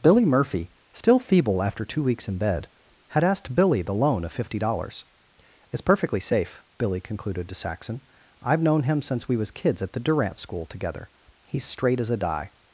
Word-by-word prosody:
Billy 215 +9 +8
Murphy, 125 - +2 0.2
still 240 +3 +6
feeble 175 - +3
after 100 +3 -3
two 155 +9 -3
weeks 125 -5 0
in 100 -3 -4
bed, 100 -2 -1 0.4
had 155 - +2
asked 180 -8 +1
Billy 175 - +4
the 100 +3 -4
loan 120 - +2
of 85 - -7
fifty - - -5
dollars. - - -3 0.7
"It's - - -2
perfectly - - +2
safe," - - 0
Billy 90 -1 -1
concluded 95 -4 -7
to 95 - -9
Saxon. 100 +9 -3 0.4
"I've 155 +2 +2
known 155 -2 +4
him 150 +1 +1
since 130 -3 -2
we 125 - +2
was 105 -3 -1
kids - - -1
at 95 0 -4
the 130 - -5
Durant 150 +3 +1
School 85 -2 -4
together. - - -8 0.3
He's - - -3
straight 125 -1 +1
as 120 -1 -1
a 120 - +2
die." 90 -5 -3
120 Hz, 195 wpm, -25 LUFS, 95-155 Hz, 0.7 s, Billy